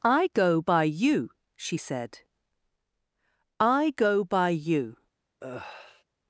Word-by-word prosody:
"I 285 +10 +3
go 175 -6 +2
by 165 -2 +3
YOU," 245 - 0 0.3
she 170 - -6
said. 125 -7 -10 1.3
"I 265 +8 +3
go 205 -6 +1
by 185 -2 0
you." 150 -8 -3
180 Hz, 95 wpm, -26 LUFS, 160-235 Hz, 1.3 s, I